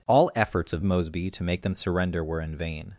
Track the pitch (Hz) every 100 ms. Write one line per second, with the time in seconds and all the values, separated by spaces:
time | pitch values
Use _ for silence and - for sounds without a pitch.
0 | - 131 175 117 107 90 82 80 95 92
1 | 82 87 92 - 87 90 98 90 95 90
2 | 90 87 80 80 80 78 82 78 80